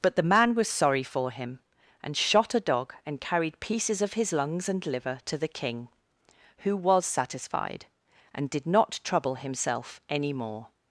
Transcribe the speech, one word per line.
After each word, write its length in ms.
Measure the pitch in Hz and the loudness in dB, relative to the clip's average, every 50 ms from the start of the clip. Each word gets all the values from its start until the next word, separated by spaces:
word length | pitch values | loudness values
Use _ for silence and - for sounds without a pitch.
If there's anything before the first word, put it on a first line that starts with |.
But 140 | - 185 - | 2 2 2
the 80 | - 160 | 2 4
man 320 | 165 190 220 233 240 233 | 6 6 6 6 6 4
was 120 | 233 214 | 2 0
sorry 360 | - - - 165 143 135 135 131 | 0 0 2 4 4 4 2 -2
for 260 | - - 135 127 127 | -2 -4 -2 -2 -2
him, 280 | 120 123 127 120 131 131 _ _ _ _ _ _ _ _ | -4 -6 -8 -10 -10 -12 _ _ _ _ _ _ _ _
and 160 | - - 147 | -10 -6 -2
shot 380 | - - - - 208 220 - - | -2 0 4 6 4 4 4 0
a 40 | 233 | 0
dog 340 | - - 135 123 131 - - - _ | 2 2 0 0 0 -4 -14 -14 _
and 160 | - 147 135 | -8 -8 -8
carried 380 | - - 180 170 165 160 - _ | -4 0 0 2 0 0 -4 _
pieces 420 | - - 214 233 - - 214 185 | -6 -4 -2 -2 0 -2 0 0
of 120 | 208 196 - | 0 -2 0
his 200 | 226 226 185 170 | -2 -2 0 0
lungs 340 | 147 139 147 165 180 180 | 0 0 0 -2 -4 -2
and 160 | - 190 185 175 | -2 -2 -2 -2
liver 340 | 160 127 127 - 127 131 131 _ | -2 -4 -2 -4 -4 -6 -6 _
to 120 | - - | -6 -4
the 100 | 143 160 | -4 -4
king, 420 | 156 _ - 151 127 117 120 123 - _ _ _ _ _ _ _ - _ _ - - _ - | -4 _ -4 -4 -4 -4 -4 -10 -12 _ _ _ _ _ _ _ -20 _ _ -20 -20 _ -4
who 160 | - 196 202 | -2 -2 -2
was 300 | 196 175 185 190 185 175 | 2 4 4 4 4 4
satisfied, 800 | - - - 127 - - 131 - - - - 50 50 - - - _ _ _ _ _ _ - _ _ - | 2 -2 -2 -2 -2 -6 -12 -8 -6 -4 -4 -4 -4 -8 -10 -14 _ _ _ _ _ _ -20 _ _ -6
and 160 | - 143 135 | -6 -6 -2
did 160 | - 147 135 | -2 -4 0
not 340 | 165 180 214 220 - - - - | 4 4 4 4 4 -2 -10 -6
trouble 320 | - 185 165 135 135 131 | -2 -2 0 0 0 -4
himself 680 | 123 131 135 131 - - 143 120 123 117 - - - _ - | -4 -6 -6 -6 -4 -2 -2 -2 -4 -6 -10 -18 -18 _ -4
any 240 | 143 147 143 143 139 | -2 -2 -2 -2 -2
more. 380 | 131 120 110 107 110 117 - _ _ _ _ | -4 -6 -6 -8 -10 -12 -16 _ _ _ _